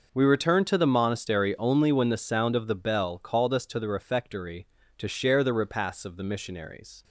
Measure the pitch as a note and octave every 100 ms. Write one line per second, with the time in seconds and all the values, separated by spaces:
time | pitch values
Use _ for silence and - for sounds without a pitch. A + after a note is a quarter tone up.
0 | _ B2+ C#3 C#3 E3 F3+ G3 F#3+ D#3 B2
1 | A#2 A#2 - G#2 G2+ G2 A#2 C#3 D3+ C3+
2 | A#2+ A2 - A2 A#2 A#2+ A2 G2+ G2+ G#2+
3 | F2+ F2 - A#2 B2 C3 - A#2+ A2 G2
4 | - B2+ - G2+ F2 F2 - _ _ _
5 | G#2 - C3 C#3 C3 A#2 G#2 A2+ F#2+ -
6 | G2 F2 F#2+ G2+ - F2+ D#2 - - -
7 | _